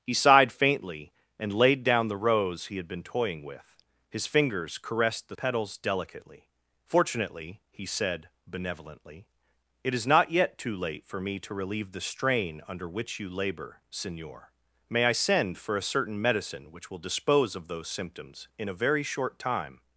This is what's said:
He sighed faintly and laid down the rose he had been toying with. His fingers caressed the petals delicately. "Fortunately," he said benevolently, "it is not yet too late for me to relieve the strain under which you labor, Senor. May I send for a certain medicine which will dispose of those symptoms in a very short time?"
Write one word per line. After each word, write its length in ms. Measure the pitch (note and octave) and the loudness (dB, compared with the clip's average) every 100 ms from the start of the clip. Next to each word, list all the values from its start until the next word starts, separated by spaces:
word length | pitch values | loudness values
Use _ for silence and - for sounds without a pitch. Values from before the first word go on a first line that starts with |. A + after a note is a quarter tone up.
He 120 | - | -2
sighed 380 | A#2+ D3 C#3 B2+ | 6 10 12 10
faintly 600 | - C#3 C#3+ F#2 D#2 D2 _ _ - | 4 2 2 -4 -10 -12 _ _ -6
and 140 | G#2+ | -2
laid 300 | G2+ B2+ C#3 | 6 6 6
down 240 | B2 A#2+ A2+ | 4 2 2
the 100 | G2+ | 0
rose 500 | A2+ A2 F#2+ F2 - | 4 4 2 -2 -6
he 100 | G2 | -8
had 100 | E2 | -6
been 160 | F2+ | -10
toying 400 | E2 B2 A2 D#2+ | -6 -2 -2 -4
with. 340 | D2 C2+ _ _ _ _ _ | -10 -14 _ _ _ _ _
His 180 | A2+ - | -8 0
fingers 500 | D3+ C#3+ G2 D#2+ - | 2 2 -2 -6 -10
caressed 520 | - A2+ A2+ - - | -6 0 0 0 -12
the 60 | F#2+ | -6
petals 420 | C3 A#2+ G2+ - | -4 -2 -4 -6
delicately. 720 | G#2+ F#2+ E2+ - - D2 _ _ _ _ _ | -4 -4 -4 -12 -18 -20 _ _ _ _ _
"Fortunately," 760 | E3+ E3+ A#2 G2+ E2 D#2+ F#2+ _ | 4 4 0 -4 -6 -12 -14 _
he 140 | - F#2+ | -12 -8
said 440 | - G2+ E2+ D#2+ _ - | -2 -2 -2 -8 _ -12
benevolently, 760 | F2+ F2+ E2+ D2+ C2 D2+ D#2 - _ _ _ _ _ | -8 -6 -8 -12 -18 -18 -18 -20 _ _ _ _ _
"it 100 | C3 | -4
is 140 | B2+ A2+ | -2 4
not 240 | D#3 - | 4 4
yet 260 | E3 F3+ - | 0 0 -2
too 180 | A#2+ G2 | -6 -4
late 300 | F2 D#2 _ | -4 -6 _
for 160 | F#2+ | -6
me 180 | G2 G2 | -4 -6
to 140 | - | -8
relieve 380 | G2 F#2+ G#2+ G2 | -6 -4 -4 -6
the 100 | F#2 | -8
strain 600 | - - C3 B2+ F2+ D#2 - | -8 -4 0 0 -2 -8 -12
under 220 | F2+ E2+ | -10 -8
which 300 | F#2+ A#2 - | -8 -8 -8
you 100 | G2 | -8
labor, 520 | F2+ G2 E2 C2 - _ | -4 -4 -4 -12 -16 _
Senor. 600 | - F#2+ E2 D#2 B1 - _ _ _ _ | -10 -8 -8 -12 -14 -20 _ _ _ _
May 160 | A#2 A#2+ | 2 2
I 80 | |
send 460 | A#2 - F#3+ G2+ E2+ | 2 2 2 2 -4
for 180 | - G2+ | -4 -4
a 60 | |
certain 380 | - C#3 G#2+ G#2 | 0 -2 -2 -2
medicine 500 | A#2 A2 - C#2+ C#2+ | 0 0 -4 -12 -14
which 200 | E2+ - | -18 -14
will 80 | F#2 | -10
dispose 560 | F2+ - - D3 A#2 | -6 -4 2 2 2
of 140 | F#2 D#2+ | -4 -8
those 200 | E2+ D#2+ | -8 -8
symptoms 600 | - F2 - C#2 C#2 - - | -8 -8 -10 -16 -16 -20 -10
in 100 | G2+ | -8
a 60 | |
very 280 | F2+ B2 D3+ | -2 0 0
short 360 | C#3+ - B2+ _ | -2 -4 -4 _
time?" 440 | B2+ A2+ C#2+ C2 _ | -4 -4 -6 -14 _